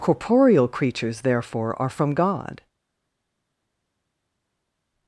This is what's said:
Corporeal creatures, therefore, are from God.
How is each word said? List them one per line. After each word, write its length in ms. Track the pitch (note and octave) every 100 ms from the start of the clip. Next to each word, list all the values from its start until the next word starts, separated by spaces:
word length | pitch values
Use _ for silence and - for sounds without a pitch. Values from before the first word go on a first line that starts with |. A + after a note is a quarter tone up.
Corporeal 640 | - D#3 - A#3+ C4+ F3 B2
creatures, 540 | - C3+ - A#2 A#2
therefore, 580 | C3 A#2+ - A#2 A2+ -
are 80 | B2+
from 280 | - D3
God. 480 | C#3+ F3+ E3+ - - _ _ _ _ _ _ _ _ _ _ _ _ _ _ _ _ _ _ _ _ _ _ _ _